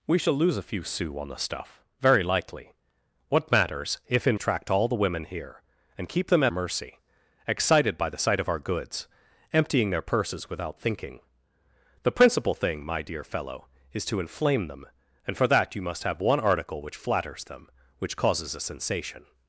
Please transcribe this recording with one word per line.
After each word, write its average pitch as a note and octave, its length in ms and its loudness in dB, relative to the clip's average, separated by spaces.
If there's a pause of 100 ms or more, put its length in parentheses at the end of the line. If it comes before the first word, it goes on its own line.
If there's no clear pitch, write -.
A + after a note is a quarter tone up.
"We E3 100 4
shall E3 160 0
lose D3+ 240 2
a F#2+ 60 -4
few F#2 200 -6
sous D2+ 320 -4
on C#2+ 140 -6
the C2 60 -8
stuff, - 460 -8 (180)
very B2+ 240 6
likely. F2+ 500 -2 (560)
What D3+ 220 2
matters, D#2+ 560 2
if B2 180 0
in A#2+ 120 4
attract G2+ 380 -2
all G2+ 160 4
the A#2+ 80 0
women F2+ 280 0
here, D2+ 380 -10 (360)
and F2+ 120 -6
keep F3+ 200 -2
them D#3 140 6
at A#2+ 100 2
mercy, - 480 -6 (480)
excited B2 500 2
by E2 120 0
the - 100 -8
sight G#2 200 2
of F2+ 100 -2
our E2 100 0
goods, D#2 480 -6 (460)
emptying C#3+ 380 2
their E2 120 0
purses - 460 -2
without E2 300 -6
thinking? D#2+ 420 -6 (840)
The B2 80 2
principal D3 440 4
thing, D2+ 300 -4
my D#2+ 160 -4
dear D#2 240 -8
fellow, C2+ 420 -8 (260)
is - 140 -6
to G2+ 140 -2
inflame A#2+ 460 0
them, C2+ 200 -14 (400)
and G2 100 -4
for B2+ 100 4
that A#2 280 2
you G#2 60 -4
must F2 220 -6
have E2+ 180 -4
one B2+ 180 4
article E2+ 440 2
which D2 140 -10
flatters E2+ 480 -4
them, C#2+ 240 -16 (300)
which - 180 -6
causes D#2+ 380 0
a D2 60 -10
sensation. D#2+ 640 -6 (240)